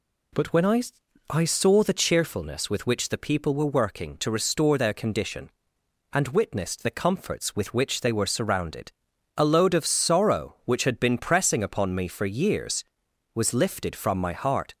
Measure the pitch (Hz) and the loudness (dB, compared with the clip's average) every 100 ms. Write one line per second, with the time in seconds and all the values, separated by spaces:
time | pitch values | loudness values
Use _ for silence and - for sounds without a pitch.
0 | _ _ _ - 151 165 190 233 240 _ | _ _ _ -4 2 2 4 2 -2 _
1 | _ _ - 151 165 - 196 202 208 185 | _ _ -4 0 0 2 6 6 4 0
2 | - 170 156 98 76 71 - 101 - 120 | 2 2 2 -4 -8 -8 -4 -2 0 -2
3 | - 107 - 147 151 139 151 135 104 - | -2 -6 -2 -2 -2 -2 0 2 0 -4
4 | 80 71 123 110 - - 151 139 113 104 | -10 -4 -2 -2 -2 2 2 4 2 0
5 | 117 107 95 - - _ _ _ _ _ | -2 -2 -4 -8 -14 _ _ _ _ _
6 | _ 139 135 165 220 107 85 - 117 - | _ -2 0 0 0 -4 -6 -4 -4 -2
7 | 170 190 - 67 - - 101 113 135 - | -2 -2 -6 -8 -6 -4 -2 -2 -2 0
8 | 123 107 98 - 107 95 85 67 - _ | 0 0 -2 -2 0 0 -2 -10 -16 _
9 | _ _ _ - 151 160 185 165 - - | _ _ _ 0 4 4 4 2 0 -2
10 | - 170 208 92 65 _ - 123 - 117 | 2 4 4 0 -2 _ -2 0 0 2
11 | 123 123 - 175 - 135 98 - 95 92 | 2 0 2 2 2 0 -2 0 0 0
12 | 90 - 101 110 202 101 57 - - _ | -4 -4 -4 0 0 0 -4 -8 -8 _
13 | _ _ _ 117 110 120 190 - 87 - | _ _ _ -2 0 2 0 -2 -8 -4
14 | 110 92 90 85 135 123 - - | -2 0 -2 -2 -2 -2 -4 -14